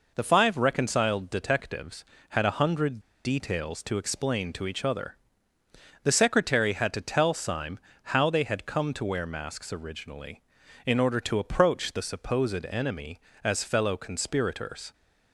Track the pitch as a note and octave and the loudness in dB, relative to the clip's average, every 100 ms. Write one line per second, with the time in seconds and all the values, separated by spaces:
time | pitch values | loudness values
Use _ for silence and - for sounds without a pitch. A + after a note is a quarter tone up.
0 | _ - A#2 F3 A3+ E3 B2+ - B2+ B2 | _ -8 4 6 6 4 2 2 2 2
1 | A2 G2+ F#2 G2 - C3+ - - F2 - | 2 2 -2 -4 0 -2 0 -10 -10 -16
2 | - - _ A2+ G#2 - D3+ D#3+ D3+ A#2 | -20 -20 _ 2 2 4 2 2 -2 -4
3 | _ _ B2+ C3+ - F2 D#2 E2 - G#2 | _ _ -2 -2 -2 -4 -2 -8 -4 -4
4 | - - C3+ A#2 F2 - F#2+ F#2 C3+ A2+ | -2 -2 -2 0 -2 -4 -6 -2 -2 -2
5 | - - _ _ _ _ _ - - - | -6 -12 _ _ _ _ _ -20 -20 -2
6 | C#3+ - - A#3 - B2 G#2+ G2 G#2+ G#2+ | 2 4 6 4 4 2 2 2 -2 -2
7 | - - E3 D#3 - E2 D2 G2 _ _ | -2 2 2 0 -4 -4 -6 -10 _ _
8 | - C3 D3+ D#3+ C#3+ G#2 - D3+ D3+ C3+ | 0 2 4 2 0 -4 -2 -2 -2 -2
9 | G#2 F#2 E2 D#2 D2+ - - F2+ D#2+ D#2 | -2 -2 -4 -6 -8 -12 -10 -8 -8 -10
10 | - C#2+ C#2 C#2+ _ _ - - - A#2+ | -12 -12 -14 -16 _ _ -20 -6 2 4
11 | B2+ A#2+ - G#2+ G2 - F3+ - - - | 4 2 0 -2 0 4 4 4 -4 -6
12 | - - - B2 B2+ F#2 E2+ G2+ C#3 D#2+ | -6 -10 -2 0 0 -2 -4 -4 -2 -4
13 | D2 E2+ _ - G#2+ G2+ - A2+ G#2+ F#2 | -10 -14 _ -6 -2 -2 0 2 2 -2
14 | - F2+ - C#3+ G#2+ - - - - _ | -6 -8 -2 0 0 -4 -10 -10 -16 _
15 | _ _ _ | _ _ _